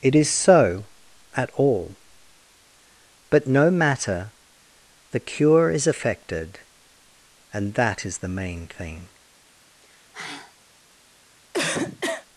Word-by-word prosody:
It 130 Hz, +2 st, +3 dB
is 150 Hz, 0 st, +5 dB
so, 125 Hz, -, +5 dB, 0.5 s
at -, -, -2 dB
all; -, -, 0 dB, 1.4 s
but 150 Hz, -2 st, +3 dB
no 140 Hz, +5 st, +5 dB
matter, 130 Hz, -, 0 dB, 0.8 s
the -, -, -3 dB
cure 160 Hz, +2 st, +3 dB
is 150 Hz, +1 st, 0 dB
effected, 80 Hz, -, -5 dB, 0.9 s
and 100 Hz, 0 st, -6 dB
that 110 Hz, -5 st, -1 dB
is 95 Hz, -2 st, -7 dB
the 95 Hz, -, -9 dB
main 90 Hz, -3 st, -8 dB
thing. 85 Hz, +2 st, -15 dB
110 Hz, 85 wpm, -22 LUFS, 90-150 Hz, 1.4 s, is